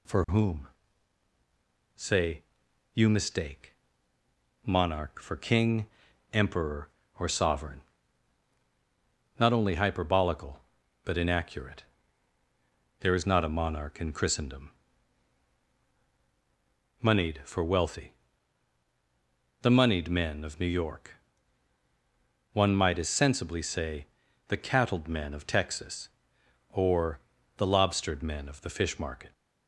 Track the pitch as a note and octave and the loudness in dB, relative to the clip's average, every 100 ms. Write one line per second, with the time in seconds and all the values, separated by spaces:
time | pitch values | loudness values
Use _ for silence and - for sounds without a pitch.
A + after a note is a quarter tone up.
0 | - G2+ - G#2 G#2+ D#2 C2+ _ _ _ | -2 -2 2 0 0 -4 -12 _ _ _
1 | _ _ _ _ _ _ _ _ _ _ | _ _ _ _ _ _ _ _ _ _
2 | - G2 E2+ D#2+ _ _ _ _ _ - | 0 2 2 -4 _ _ _ _ _ 2
3 | A2 G#2+ - - D#2 - - _ _ _ | 4 4 0 -4 -6 -12 -20 _ _ _
4 | _ _ _ _ _ _ - F#2 F2 D2+ | _ _ _ _ _ _ 0 2 2 0
5 | D2+ - - D#2 - A#2 A2+ A2+ G#2+ _ | -8 -12 -10 -10 2 4 4 0 -4 _
6 | _ _ _ A2 G2+ F2+ D#2 D2 D2+ _ | _ _ _ 2 2 0 -4 -6 -12 _
7 | _ - F2 - E2 C#2 D2 C2+ _ _ | _ -6 -4 0 0 0 -6 -14 _ _
8 | _ _ _ _ _ _ _ _ _ _ | _ _ _ _ _ _ _ _ _ _
9 | _ _ _ - A#2+ A#2+ G2+ E2 G2+ - | _ _ _ 0 2 4 2 2 0 -2
10 | D#2 F#2+ F2+ D#2+ D2 C#2+ _ _ _ _ | 2 4 4 0 -8 -16 _ _ _ _
11 | - F2 F2 F2 - - C2 - _ _ | -4 -2 0 0 -2 -12 -14 -18 _ _
12 | _ _ _ _ _ _ _ _ _ _ | _ _ _ _ _ _ _ _ _ _
13 | F#2+ F#2 F#2 F#2 D#2+ D#2+ D#2+ D2+ D2 - | 0 0 2 2 2 -2 -2 -4 -10 -8
14 | E2 D2 F2 - C#2 C2+ C#2+ _ _ _ | -8 -2 -2 -2 -6 -12 -16 _ _ _
15 | _ _ _ _ _ _ _ _ _ _ | _ _ _ _ _ _ _ _ _ _
16 | _ _ _ _ _ _ _ _ _ _ | _ _ _ _ _ _ _ _ _ _
17 | A#2 G#2 E2 D2 - - E2+ F#2 E2+ - | 2 4 2 -6 -8 -4 0 2 2 -4
18 | C#2+ _ _ _ _ _ _ _ _ _ | -18 _ _ _ _ _ _ _ _ _
19 | _ _ _ _ _ _ B2 B2+ B2 F#2 | _ _ _ _ _ _ 4 6 6 2
20 | E2+ F2 E2 D2+ D2+ D2+ F2 F2 D#2+ - | 0 0 0 -4 -10 -4 0 0 -2 -8
21 | - - _ _ _ _ _ _ _ _ | -20 -20 _ _ _ _ _ _ _ _
22 | _ _ _ _ _ G#2 G2+ G2 F#2 E2+ | _ _ _ _ _ 2 4 6 4 2
23 | D#2+ - C#3+ B2+ E2 E2+ D#2+ - D#2+ D2+ | -2 2 2 2 -4 -6 -6 -6 -6 -6
24 | - _ _ _ _ - - C3+ A#2 F#2 | -12 _ _ _ _ -6 0 0 0 -2
25 | D2+ D#2+ D2 D2 - G#2 F2+ - - - | -4 -6 -6 -10 -2 -2 -2 -10 -12 -16
26 | - _ _ _ _ _ _ G2+ F#2 F2 | -16 _ _ _ _ _ _ -2 0 2
27 | E2 D#2 _ _ _ - F#2+ G2 F#2+ - | -2 -6 _ _ _ -4 2 4 2 0
28 | - D2 D#2 D2 C#2 C#2+ F2 - E2+ - | -6 -6 -6 -8 -10 -12 -14 -4 -4 -2
29 | C#2+ B1 - _ _ _ | -10 -10 -20 _ _ _